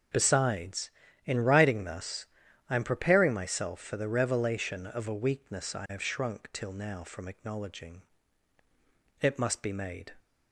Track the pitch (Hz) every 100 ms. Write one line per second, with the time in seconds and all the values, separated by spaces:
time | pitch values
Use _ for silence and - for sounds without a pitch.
0 | _ - - 135 131 98 90 - - _
1 | - _ - 127 120 147 151 110 90 80
2 | - - - _ _ _ _ 123 113 127
3 | 165 190 175 107 87 - 92 90 - 104
4 | 107 117 127 127 117 113 - 95 92 117
5 | 110 104 127 135 _ 98 - 98 98 98
6 | - - 127 101 - - 101 98 104 92
7 | 87 - 92 - 110 107 101 - 82 87
8 | _ _ _ _ _ _ _ _ _ _
9 | _ _ 143 - 120 - 104 98 95 90
10 | - - _ _ _